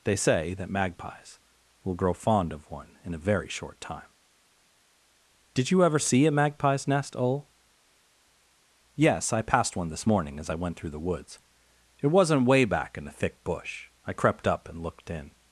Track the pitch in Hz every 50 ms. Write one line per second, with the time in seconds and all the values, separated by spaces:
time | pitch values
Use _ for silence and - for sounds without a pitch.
0 | _ 110 101 - - 147 120 87 78 85 92 92 92 - 95 95 95 92 87 -
1 | - 98 - - - - - _ _ _ _ _ _ _ _ _ _ 95 90 87
2 | 95 90 87 - - 117 110 101 87 78 78 76 - - - 73 - - - _
3 | - 90 85 80 73 101 104 90 69 - - - - 69 - _ - - 80 -
4 | - - _ _ _ _ _ _ _ _ _ _ _ _ _ _ _ _ _ _
5 | _ _ _ _ _ _ _ _ _ _ _ 131 127 - 190 185 180 170 151 139
6 | - - 127 123 147 160 147 147 147 151 143 _ - 139 139 135 - 147 139 143
7 | 139 - - - 127 123 131 143 - _ _ _ _ _ _ _ _ _ _ _
8 | _ _ _ _ _ _ _ _ _ _ _ _ _ _ _ _ _ _ _ -
9 | 151 156 110 82 - - 120 110 110 - - 123 107 - - 98 87 82 78 -
10 | - 113 107 98 80 71 69 71 80 - 80 82 90 87 80 - - 82 73 76
11 | 80 90 87 73 - - - - _ _ _ _ _ _ _ _ _ _ _ _
12 | - 143 160 196 185 156 160 135 123 123 135 135 127 101 87 78 65 - - -
13 | 73 71 - - - 92 - _ _ 95 82 78 - - - - - - _ _
14 | _ - 92 - - 110 - - - 104 85 - _ - 80 82 82 80 - -
15 | _ - 85 78 71 76 _ _ _ _